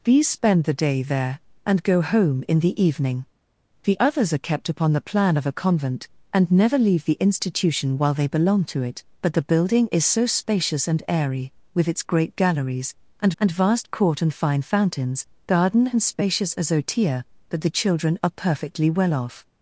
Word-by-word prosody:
These 275 +5 +5
spend 195 -7 +3
the 155 0 -1
day 135 -3 -1
there, 135 +1 -3 0.2
and 195 -4 +1
go 180 -3 +3
home 160 -8 +1
in 160 0 +3
the 175 +5 0
evening. 135 -7 0 0.6
The 195 -2 +1
others 255 - +2
are 150 - 0
kept 150 +1 -4
upon 160 -1 0
the 150 - -2
plan 200 -6 +2
of 145 - -3
a 140 - -1
convent, 140 -6 -2 0.3
and 185 -3 +3
never 215 +10 +4
leave 190 - +2
the 155 - +1
institution 170 -8 0
while 145 -1 +1
they 145 0 0
belong 175 +7 +2
to 140 - -2
it; 125 0 -7 0.2
but 175 -4 -1
the 165 - +1
building 180 +10 +2
is 170 -2 +2
so 230 +9 +4
spacious 180 - 0
and 160 -1 -1
airy, 135 -5 -2 0.2
with 170 -1 +1
its 165 +1 -1
great 165 -2 -1
galleries, 135 -8 -1 0.2
and 205 -2 +2
and 210 -2 +2
vast 190 +6 0
court 170 -9 +1
and 160 -3 0
fine 145 -3 -1
fountains, 140 -7 -1 0.2
garden 190 +7 +3
and 240 -3 0
spacious 195 -3 0
azotea, 160 - -1 0.3
that 165 -2 -5
the 170 - +1
children 165 -2 0
are 175 - +1
perfectly 155 -2 -1
well 180 -1 +1
off. 120 -5 -6
165 Hz, 185 wpm, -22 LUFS, 145-195 Hz, 0.6 s, These